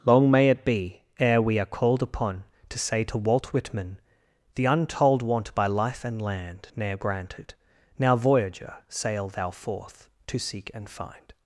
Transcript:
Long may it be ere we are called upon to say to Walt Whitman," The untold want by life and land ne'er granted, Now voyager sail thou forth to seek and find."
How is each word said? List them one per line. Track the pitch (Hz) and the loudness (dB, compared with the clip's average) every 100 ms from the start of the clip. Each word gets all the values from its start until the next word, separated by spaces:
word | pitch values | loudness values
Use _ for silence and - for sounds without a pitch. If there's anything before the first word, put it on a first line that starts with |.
Long | - 127 139 | 8 6 8
may | 135 135 | 6 6
it | 131 | 4
be | - 110 90 - _ - | 0 -2 -4 -12 _ 0
ere | 123 117 | 2 4
we | 113 110 | 2 0
are | |
called | 95 - 120 131 | -2 0 2 2
upon | - - 110 92 - _ _ | -2 -2 -4 -4 -14 _ _
to | 117 | -8
say | - 113 | -4 -2
to | 110 117 | -2 -2
Walt | 107 127 - | 0 0 0
Whitman," | 135 - 104 92 98 _ _ _ _ _ | -4 -4 -8 -8 -14 _ _ _ _ _
The | - | -2
untold | 127 156 160 - 139 135 | 0 2 0 2 4 4
want | 117 117 107 | 2 -2 -2
by | - 101 | -2 0
life | 101 113 127 | 0 -2 -4
and | 120 113 | -8 -6
land | 107 95 87 90 - | -4 -6 -8 -14 -14
ne'er | - 104 98 | -8 -6 -4
granted, | 107 95 92 - - - _ _ _ - | -4 -6 -8 -14 -18 -20 _ _ _ -2
Now | 131 | 2
voyager | 123 127 135 98 - - - _ | 4 4 2 2 -8 -16 -18 _
sail | - 117 104 98 | -8 -4 -4 -6
thou | 98 90 | -6 -6
forth | - - 98 - - - _ - | -6 -8 -8 -10 -20 -20 _ -8
to | 123 | -6
seek | - 101 - | -6 -10 -12
and | 110 101 | -14 -14
find." | - - - _ _ | -12 -14 -14 _ _